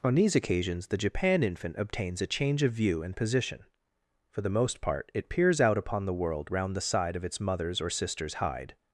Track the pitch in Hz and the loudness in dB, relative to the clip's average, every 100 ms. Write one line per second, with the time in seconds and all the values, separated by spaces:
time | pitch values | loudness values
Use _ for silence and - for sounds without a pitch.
0 | 127 139 214 139 - 90 92 87 - 98 | 4 4 6 4 2 0 0 -4 -4 0
1 | 101 - 190 185 110 85 85 80 104 - | 0 2 2 4 2 0 -6 -4 -4 -2
2 | 92 90 95 - 143 143 139 113 107 80 | -4 -2 -4 0 0 2 2 4 2 2
3 | 85 95 110 127 - - - _ _ _ | -4 -4 0 0 -2 -8 -16 _ _ _
4 | _ _ _ - 101 104 127 - - 69 | _ _ _ -4 0 2 2 0 -2 -2
5 | - - - - 180 156 117 104 - 104 | -4 -6 -4 2 2 4 4 4 0 -4
6 | 98 90 85 76 73 92 95 92 - 104 | -2 -2 -2 -2 -2 -2 -2 -4 -2 0
7 | 87 90 90 - 101 92 85 90 87 - | 0 -4 -6 -4 -2 -2 -2 -4 -4 -4
8 | 90 - 78 - 82 64 65 - _ | -4 -4 -8 -4 -4 -4 -12 -18 _